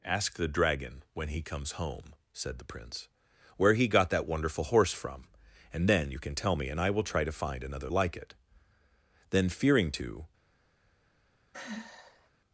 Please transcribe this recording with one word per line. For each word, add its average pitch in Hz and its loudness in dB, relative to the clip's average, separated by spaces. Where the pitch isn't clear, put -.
'Ask 98 -2
the 85 -2
dragon 73 0
when 80 -4
he 73 -4
comes 71 -8
home,' - -8
said 65 -8
the - -14
prince, - -14
'where 104 8
he 123 4
got 98 6
that 85 0
wonderful 80 -2
horse 110 6
from, - -10
and 87 0
then 82 4
you 65 -8
can 71 -8
tell 92 0
me, 69 -4
and 78 -4
I 92 2
will 101 0
try 82 0
to 76 -2
find 69 -6
another 67 -8
like 90 0
it. - -16
Then, 92 4
fearing 127 4
to 62 -8